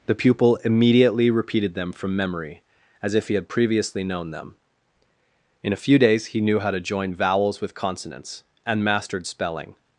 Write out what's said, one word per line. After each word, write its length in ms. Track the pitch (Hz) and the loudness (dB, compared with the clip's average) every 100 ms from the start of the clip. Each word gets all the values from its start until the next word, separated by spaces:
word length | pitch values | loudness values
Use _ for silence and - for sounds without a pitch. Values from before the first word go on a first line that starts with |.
The 100 | - | -2
pupil 420 | 107 127 120 120 113 | 2 2 4 4 4
immediately 640 | 117 113 120 120 123 110 120 | 2 4 6 6 4 4 2
repeated 440 | 113 110 113 101 | 2 0 -2 -2
them 180 | 90 90 | -4 -8
from 240 | - 98 | -6 -4
memory 480 | 98 95 87 78 - _ _ _ _ | -2 -2 -4 -10 -14 _ _ _ _
as 120 | 104 | -2
if 140 | 107 - | -2 0
he 60 | |
had 140 | 104 90 | -4 -2
previously 560 | - 117 110 101 101 | 0 2 0 -2 -4
known 280 | 95 90 82 | -4 -6 -8
them. 240 | 78 69 - _ _ _ _ _ _ _ _ _ _ | -10 -14 -20 _ _ _ _ _ _ _ _ _ _
In 100 | 107 | -4
a 40 | 98 | -4
few 220 | - 139 | 2 6
days 280 | 120 110 - | 6 4 0
he 140 | 107 | -2
knew 180 | 107 107 | 0 0
how 120 | 101 | 0
to 80 | 95 | -4
join 340 | 90 98 95 | -4 -4 -4
vowels 480 | 90 95 98 101 98 | -2 0 2 0 -4
with 140 | 101 | -10
consonants 680 | - 98 90 - 67 - - _ _ | -6 -6 -6 -12 -14 -16 -18 _ _
and 180 | - 107 | -4 -2
mastered 440 | 104 104 - 95 85 | 0 -2 -4 -8 -8
spelling. 480 | - 90 80 - - _ | -6 -6 -6 -12 -20 _